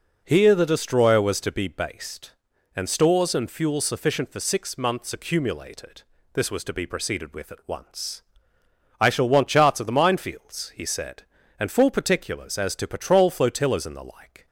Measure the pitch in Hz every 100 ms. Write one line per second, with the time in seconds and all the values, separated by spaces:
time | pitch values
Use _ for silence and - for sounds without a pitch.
0 | _ _ - 165 208 190 160 156 - 127
1 | 117 110 101 95 104 107 95 - 82 -
2 | - - - _ _ _ _ - 95 -
3 | 160 180 175 156 110 - 156 147 - -
4 | 156 - 131 101 - 190 - - 123 120
5 | - - - 165 123 76 - - - -
6 | _ _ _ - - 98 - 92 85 87
7 | - 92 78 78 - - - 78 - -
8 | - - _ _ _ _ _ _ _ _
9 | 117 - 123 139 131 147 147 - 107 127
10 | 170 190 - - _ - - - 78 -
11 | 67 64 _ _ _ _ 104 - 269 -
12 | - 185 - 73 64 - 98 - 98 -
13 | - 190 185 - 123 - 139 98 82 69
14 | 65 - - - _